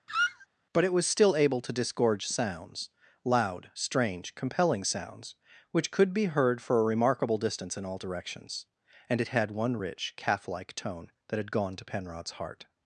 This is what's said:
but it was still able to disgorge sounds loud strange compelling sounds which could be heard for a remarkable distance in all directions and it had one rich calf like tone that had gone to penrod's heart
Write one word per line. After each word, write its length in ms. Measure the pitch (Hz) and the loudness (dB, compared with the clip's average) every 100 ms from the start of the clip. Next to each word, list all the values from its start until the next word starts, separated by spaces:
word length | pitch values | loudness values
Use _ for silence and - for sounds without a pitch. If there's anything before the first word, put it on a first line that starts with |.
| - 1077 1077 - - _ _ | -4 0 0 -2 -20 _ _
but 140 | 170 | 0
it 80 | 185 | 2
was 140 | 180 170 | 2 0
still 280 | - 202 | 4 4
able 260 | 156 147 127 | 6 4 2
to 120 | - | -2
disgorge 540 | 123 117 - 117 104 - | -2 -2 2 2 2 -2
sounds 640 | - 110 82 92 - - _ _ _ | -2 -2 -4 -12 -12 -14 _ _ _
loud 440 | 127 120 104 90 - | 2 2 2 -4 -12
strange 600 | - - 135 117 90 - | -10 -2 0 0 -2 -10
compelling 520 | - 131 - 175 107 | -8 -4 0 2 2
sounds 500 | 92 101 - 110 - - _ - _ | -2 -6 -8 -14 -18 -20 _ -20 _
which 200 | 170 - | -2 0
could 220 | - 190 | 2 2
be 120 | 190 | 4
heard 360 | 202 147 127 120 | 0 4 4 2
for 180 | - 120 | 2 4
a 60 | |
remarkable 520 | 110 110 123 131 120 107 | 4 4 4 2 0 2
distance 400 | 110 - 92 - | 0 -2 -8 -8
in 80 | |
all 120 | 95 95 | -8 -8
directions 680 | 95 90 - - - - - _ _ - _ | -6 -6 -8 -14 -12 -14 -14 _ _ -20 _
and 100 | 120 | -2
it 100 | 117 | 2
had 220 | 123 107 | 0 0
one 260 | 107 117 | 0 -2
rich 380 | 117 90 - - - | 0 -4 -6 -10 -4
calf 320 | - 101 - | 0 0 -2
like 260 | 90 92 | -8 -8
tone 380 | - - 87 85 _ - | -8 -8 -8 -14 _ -6
that 80 | 107 | -4
had 160 | 104 | 0
gone 240 | 113 98 92 | 0 0 -4
to 80 | |
penrod's 480 | - 104 90 82 85 | -8 -8 -6 -10 -12
heart 340 | - 87 - - _ | -10 -10 -10 -20 _